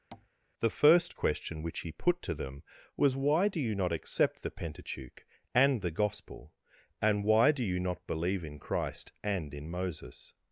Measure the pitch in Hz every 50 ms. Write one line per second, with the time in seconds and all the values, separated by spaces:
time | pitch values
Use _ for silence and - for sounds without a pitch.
0 | _ _ - - _ _ _ _ _ _ _ _ - 113 - - - 147 170 175
1 | - - - - - - 76 - - - 82 80 78 82 - - - 85 - -
2 | - 180 175 _ - - 82 71 73 67 69 71 - _ - - - _ _ -
3 | 147 139 127 135 139 147 147 170 196 208 - 170 135 113 107 98 92 87 85 80
4 | - - - - 156 135 _ - - - _ - 87 80 73 - - - - -
5 | 65 64 _ - _ _ _ _ _ _ _ 123 135 139 135 107 92 87 78 92
6 | 104 104 - - _ - 65 57 62 78 _ _ _ _ _ - _ _ _ _
7 | - 107 104 104 101 104 107 110 120 143 151 139 120 98 90 90 90 90 90 -
8 | _ - 82 80 85 90 101 92 82 76 73 73 - - 98 90 80 73 71 -
9 | - - _ _ - 104 101 92 80 71 71 73 73 80 85 90 92 92 78 -
10 | - 67 - - - - _ _ _ _